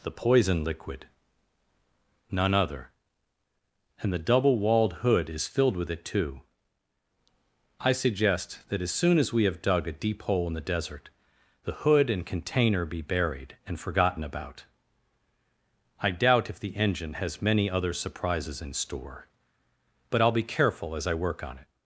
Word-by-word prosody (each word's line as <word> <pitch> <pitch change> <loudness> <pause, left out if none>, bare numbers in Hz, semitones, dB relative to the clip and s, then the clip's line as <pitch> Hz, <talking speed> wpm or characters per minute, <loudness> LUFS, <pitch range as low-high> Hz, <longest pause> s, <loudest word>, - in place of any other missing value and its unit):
"The - - -5
poison 105 -9 +3
liquid!" 80 0 -8 1.2
"None 95 +1 +2
other. 70 -10 -1 1.1
And 100 - -2
the 85 -3 -4
double 130 +3 +5
walled 110 0 +2
hood 90 -10 +3
is 80 -1 -3
filled 135 -7 +2
with 85 -1 -4
it, 85 0 -7
too. 75 -11 -3 1.4
I 130 - +3
suggest 105 -8 0
that 100 -2 -3
as 90 -1 -2
soon 175 - +4
as 135 -7 0
we 115 -2 +3
have 95 -3 0
dug 90 -3 +1
a - - -3
deep 105 +7 -5
hole 90 -4 0
in 85 - -4
the 80 - -6
desert - - -5 0.5
the - - -8
hood 150 -3 +6
and 95 -6 -2
container 95 +1 0
be 80 0 -7
buried 75 -6 -3
and - - -6
forgotten 90 -4 +1
about. 70 -3 -10 1.3
I 100 - +2
doubt 120 +6 +4
if - - -10
the 100 -2 -8
engine 90 -7 -1
has - - -6
many 105 -1 +3
other 90 -2 -1
surprises 85 - -4
in - - -10
store, - - -6 0.8
but 115 - +3
I'll 115 - +6
be 115 -1 0
careful 85 -7 0
as 75 - -5
I 85 - 0
work 85 0 -4
on 65 -3 -10
it." - - -25
95 Hz, 160 wpm, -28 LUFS, 85-110 Hz, 1.4 s, hood